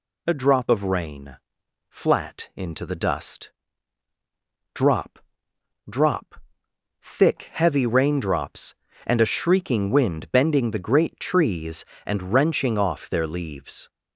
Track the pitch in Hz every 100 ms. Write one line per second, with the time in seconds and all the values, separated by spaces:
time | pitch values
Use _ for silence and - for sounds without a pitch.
0 | _ _ - 151 131 131 123 107 98 92
1 | 80 71 69 69 _ _ _ _ _ -
2 | 156 123 78 - - - 90 80 80 85
3 | 95 73 - - - _ _ _ _ _
4 | _ _ _ _ _ _ _ - 135 107
5 | - _ _ _ _ _ _ _ - 127
6 | 151 - _ - - _ _ _ _ _
7 | - - 185 - - - 165 143 120 123
8 | 143 147 104 82 71 - - - _ _
9 | - 120 151 - - 185 - 113 101 135
10 | 113 80 80 127 156 147 120 101 90 139
11 | 165 _ - 185 139 85 80 80 - -
12 | - 101 92 117 156 151 127 107 98 76
13 | - 85 80 87 82 69 - - - _
14 | _